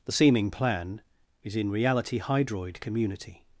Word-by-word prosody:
The - - -7
seeming 120 -9 +6
plan 100 0 -3 0.4
is 105 - -9
in 105 -2 -1
reality 120 +3 +1
hydroid 110 - -2
community. 110 -3 -5
110 Hz, 135 wpm, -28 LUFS, 100-125 Hz, 0.4 s, seeming